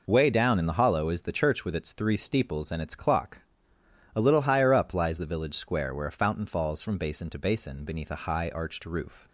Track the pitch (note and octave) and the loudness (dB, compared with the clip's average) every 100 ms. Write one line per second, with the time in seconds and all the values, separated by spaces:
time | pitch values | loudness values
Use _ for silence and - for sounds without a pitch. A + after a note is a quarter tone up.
0 | - A#2 D3 A2 B2 G2+ E2 D#2+ B2 D#2+ | 4 4 6 4 4 4 2 4 4 4
1 | D#2 E2+ - - D3 B2+ F2+ E2 - - | 0 -2 -4 0 2 2 -2 -4 -6 -4
2 | G#2+ G#2 - C3+ B2+ D#2 D#2 E2 D#2 - | 0 0 0 0 0 -4 -4 -4 -4 -2
3 | - A2+ B1 - _ _ _ _ _ _ | 2 0 0 -20 _ _ _ _ _ _
4 | _ A2+ A#2+ D3+ C#3 C3+ C3 C3 - F2+ | _ 0 4 4 4 4 6 4 2 0
5 | E2 D#2+ D#2+ E2 D#2 - - E2 C2+ C2+ | 0 -2 -4 -4 -4 -6 -4 -2 -2 -4
6 | D2 - G#2 G#2+ G#2 F2 D#2 D#2 - F#2+ | -6 -2 -2 -2 -4 -2 -2 -4 -4 -4
7 | D#2 D#2 E2 D2 F#2 A2 - C#2 D2+ D#2+ | -4 -6 -8 -4 -2 -2 -4 -10 -8 -8
8 | D2 D#2 - D#2+ E2+ D#2+ E2 - - E2 | -8 -8 -4 -4 -4 -6 -6 -8 -6 -6
9 | - - _ | -6 -14 _